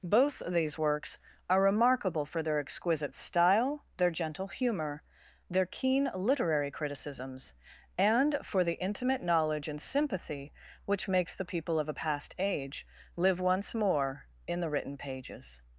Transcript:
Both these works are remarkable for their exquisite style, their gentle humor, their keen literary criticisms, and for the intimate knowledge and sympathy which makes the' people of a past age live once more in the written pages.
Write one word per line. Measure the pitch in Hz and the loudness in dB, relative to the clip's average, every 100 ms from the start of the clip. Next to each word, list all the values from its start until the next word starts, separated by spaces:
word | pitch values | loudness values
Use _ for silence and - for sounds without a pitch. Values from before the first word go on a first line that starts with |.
Both | 175 214 285 - 175 | 4 4 4 0 0
these | 175 156 156 | 0 0 0
works | 151 151 - - - - - | 0 2 0 -4 -8 -20 0
are | 190 | 4
remarkable | 196 208 247 254 190 160 | 4 4 4 4 0 -2
for | 143 165 | -2 -2
their | 156 151 | 0 0
exquisite | 139 - 175 151 139 | 0 -2 0 0 0
style, | - - 175 175 208 262 294 _ - | -2 0 2 4 4 2 -4 _ 0
their | 180 | 0
gentle | 170 160 151 190 | 0 -4 -4 -8
humor, | - 247 196 151 147 _ _ - _ _ | -2 -2 0 -4 -6 _ _ -20 _ _
their | 185 185 | 0 0
keen | - 262 269 277 | -2 0 2 0
literary | 185 196 285 175 151 143 | 0 0 2 2 2 0
criticisms, | - 147 143 151 131 131 131 - - - - _ - | -4 -4 -2 -4 -6 -8 -6 -8 -8 -20 -20 _ 0
and | 202 226 294 294 | 2 4 2 0
for | - 196 | 0 0
the | 175 - | 0 0
intimate | 190 208 254 262 | -4 -2 -2 0
knowledge | 175 165 156 151 147 | 2 2 2 -2 -4
and | 151 | -2
sympathy | - 277 302 180 - 143 143 - - - - | 0 0 0 -2 -4 -8 -8 -16 -20 -14 -2
which | 196 - | -2 2
makes | 185 175 - | 2 0 -4
the' | 180 | -4
people | 170 160 160 | -4 0 0
of | 151 | 0
a | |
past | - 160 147 - - | -2 -2 -2 -4 -2
age | 202 170 139 - - - - - | -2 -2 -6 -10 -14 -20 -14 0
live | 185 180 | 2 2
once | 185 185 190 | 2 2 0
more | 226 208 151 135 139 - - - | 0 2 2 0 -4 -16 -16 -6
in | 175 | -2
the | 165 | 0
written | 143 - 143 | -2 -4 -8
pages. | 135 131 131 113 - - _ | -8 -8 -8 -8 -8 -8 _